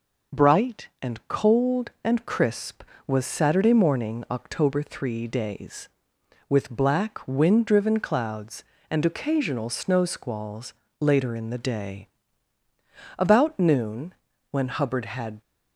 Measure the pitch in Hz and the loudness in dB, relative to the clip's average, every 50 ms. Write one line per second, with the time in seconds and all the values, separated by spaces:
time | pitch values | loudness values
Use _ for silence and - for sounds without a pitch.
0 | _ _ _ _ _ _ - 135 147 143 147 190 240 254 226 - - - _ _ | _ _ _ _ _ _ 2 4 6 6 6 4 2 -2 -6 -12 -18 -20 _ _
1 | - 123 117 - _ _ - - - 214 226 240 247 254 254 254 240 - _ _ | -6 -6 -6 -8 _ _ -6 2 4 4 4 4 2 0 0 -2 -4 -6 _ _
2 | - 226 240 226 - - - - 160 117 110 - - - - _ - _ - - | -2 -2 -2 -2 -2 -6 0 0 0 0 0 -6 -14 -14 -16 _ -20 _ -20 -16
3 | _ - 135 135 131 - - - 160 147 156 185 196 226 240 233 190 151 139 123 | _ -2 -2 -2 -2 -2 -2 0 2 2 2 4 4 4 4 6 4 4 2 0
4 | 117 107 113 117 117 _ 123 127 _ - - - 156 143 135 143 147 - - - | -2 -4 -6 -8 -6 _ -8 -8 _ -10 -2 0 0 0 0 -2 -6 -6 -8 -6
5 | 143 127 113 117 117 117 - 127 107 107 101 - - - - - - _ _ _ | -4 -4 -4 -4 -6 -4 -4 -4 -4 -4 -6 -10 -12 -14 -14 -16 -18 _ _ _
6 | _ _ _ _ _ _ _ _ _ _ 139 139 - - 123 107 135 135 143 170 | _ _ _ _ _ _ _ _ _ _ 2 2 2 0 -2 0 2 2 2 2
7 | 208 220 _ - - - 135 131 156 175 208 233 226 - 208 208 202 220 220 220 | -2 -4 _ -12 -8 -4 0 2 4 4 4 4 4 4 2 2 4 2 0 0
8 | - - 160 127 117 110 110 107 107 110 - - _ _ _ _ _ _ 160 156 | -2 -2 -2 -2 -2 -4 -6 -8 -12 -14 -16 -18 _ _ _ _ _ _ -2 0
9 | 143 170 165 - - 294 320 320 254 175 135 117 110 117 - - - - 185 185 | 0 0 -2 -2 -4 0 0 0 0 -2 -4 -4 -4 -4 -6 -6 -2 0 2 2
10 | 180 175 - - - 131 110 107 107 107 104 110 123 - _ _ _ _ _ _ | 2 0 -4 -8 -6 -6 -6 -6 -6 -8 -10 -10 -12 -14 _ _ _ _ _ _
11 | 147 147 143 139 127 123 117 113 113 113 120 123 120 131 117 107 101 98 98 98 | 2 2 2 2 2 0 -4 -6 -6 -6 -8 -4 -4 -4 -4 -4 -6 -8 -8 -12
12 | 98 _ _ _ _ _ _ _ _ _ _ _ _ _ _ _ _ _ _ - | -14 _ _ _ _ _ _ _ _ _ _ _ _ _ _ _ _ _ _ -20
13 | - - - - 185 175 208 240 294 320 - - 180 165 147 127 113 107 107 117 | -20 -18 -4 -2 4 4 6 6 4 2 2 2 4 4 4 4 2 -2 -6 -8
14 | 151 180 _ _ _ _ _ _ _ _ - 139 131 127 - - 151 131 131 127 | -10 -10 _ _ _ _ _ _ _ _ -4 -2 -2 -2 -2 -2 -2 0 -2 -4
15 | 110 104 110 127 120 110 107 107 _ _ _ _ _ _ _ | -4 -6 -8 -8 -8 -8 -10 -12 _ _ _ _ _ _ _